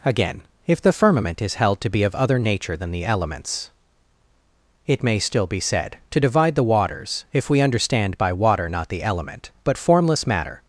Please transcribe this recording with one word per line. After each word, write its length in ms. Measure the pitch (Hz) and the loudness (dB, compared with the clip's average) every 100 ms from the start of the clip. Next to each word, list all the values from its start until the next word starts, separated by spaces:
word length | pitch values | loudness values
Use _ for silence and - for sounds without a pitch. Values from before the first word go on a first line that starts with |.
Again, 380 | 139 120 92 - - _ - | 0 0 -2 -4 -16 _ -2
if 140 | 170 | 2
the 120 | 190 | 2
firmament 480 | - 214 160 87 85 | 4 4 4 0 -4
is 140 | 104 | -6
held 240 | - 110 101 | 0 0 2
to 80 | 110 | -2
be 140 | 104 | 0
of 100 | 101 | 0
other 240 | - 127 127 | 0 0 2
nature 360 | 113 98 - | 0 -2 -4
than 160 | 82 90 | -6 -4
the 140 | 87 | -4
elements, 680 | 85 104 80 73 - - - _ _ _ _ _ _ _ _ _ _ _ | -2 -2 -2 -6 -8 -10 -10 _ _ _ _ _ _ _ _ _ _ _
it 180 | - 135 | -4 0
may 160 | 123 104 | 0 0
still 280 | - 117 92 | 0 -2 -2
be 120 | 92 | -4
said 380 | - 90 - - _ | -2 -4 -4 -14 _
to 100 | 151 | 0
divide 360 | 135 143 160 | 2 2 2
the 80 | 143 | 2
waters, 640 | 117 110 90 80 - - - | 2 2 2 -4 -8 -10 -4
if 180 | 143 - | -4 2
we 120 | 143 | 2
understand 560 | 139 120 - 120 101 90 | 2 0 0 0 0 0
by 160 | 92 | -2
water 340 | 90 110 101 85 | 2 2 2 -2
not 220 | 85 85 | -4 -6
the 140 | 90 | -4
element 480 | 110 90 - - - _ | -4 -4 -6 -12 -20 _
but 160 | - 131 | -4 -2
formless 480 | - 175 170 156 - | 4 4 4 0 0
matter. 320 | 95 73 - | -2 -2 -10